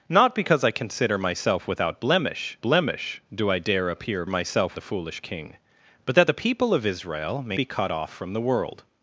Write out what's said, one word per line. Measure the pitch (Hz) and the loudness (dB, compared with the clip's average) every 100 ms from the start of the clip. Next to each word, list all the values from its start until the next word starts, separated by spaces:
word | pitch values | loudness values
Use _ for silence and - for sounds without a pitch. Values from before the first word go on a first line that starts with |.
| _ | _
Not | 175 247 | 4 6
because | 233 185 151 | 2 2 4
I | 120 | 4
consider | - 110 - 117 101 | 0 -8 -2 0 2
myself | 92 87 117 92 - | 0 0 0 0 -2
without | 92 87 - | -2 -2 -2
blemish | 120 180 127 - - - | 2 2 2 -6 -10 -6
blemish, | 113 165 143 - - - _ | 2 2 2 -4 -8 -12 _
do | 101 104 | -2 0
I | 92 | 0
dare | 87 95 90 | 0 0 0
appear | 85 - 95 87 | -4 -4 -4 -2
myself | 92 87 113 98 | -2 0 0 0
the | - | -4
foolish | - 101 82 - | -6 -6 -6 -10
king, | - 87 76 - _ _ _ _ | -10 -10 -10 -18 _ _ _ _
but | - 131 | 2 4
that | 170 | 4
the | |
people | - 233 247 240 | 2 -2 0 2
of | 165 107 | 2 2
Israel | 87 92 78 78 127 | -4 -6 -4 -4 -4
may | 120 95 | -4 -2
be | |
cut | 131 - 92 | -2 -2 -2
off | 82 78 | -2 -4
from | - 90 | -8 -6
the | 107 | -2
world. | 120 120 82 - _ _ | 0 0 0 -8 _ _